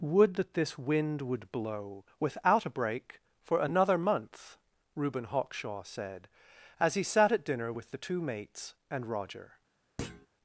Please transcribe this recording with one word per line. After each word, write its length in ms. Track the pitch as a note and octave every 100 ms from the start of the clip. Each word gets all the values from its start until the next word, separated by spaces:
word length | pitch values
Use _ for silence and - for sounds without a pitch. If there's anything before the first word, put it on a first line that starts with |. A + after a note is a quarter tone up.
"Would 320 | D3 F#3 G#3
that 200 | F#3 F#3
this 240 | - D3+ -
wind 420 | C3 D3+ D#3 D3+
would 300 | C3 B2 -
blow, 540 | B2+ A2 G#2 G2+ G2 - _
without 460 | - - F3+ G#3+
a 60 | D#3+
break, 500 | C3 A2+ A#2+ - - _ _
for 160 | - E3+
another 380 | D3 F3 F#3+ F3+
month," 600 | F3+ E3 A2 - - - _ _ _ -
Reuben 300 | C#3+ B2+ A2+
Hawkshaw 580 | C3+ - - A#2+ G2+
said, 460 | - - G2 F#2 - _ - - - -
as 140 | E3
he 100 | G3
sat 280 | F3+ G#3+ G#3
at 120 | A#3
dinner 280 | - B2+ A#2
with 180 | A#2 -
the 80 | C3+
two 240 | - F3+
mates 540 | D#3+ G#2+ G#2 - - _ _
and 160 | C#3+ A2+
Roger. 500 | G#2+ F#2+ G#2+ G2 - _ _ _ - - - _ _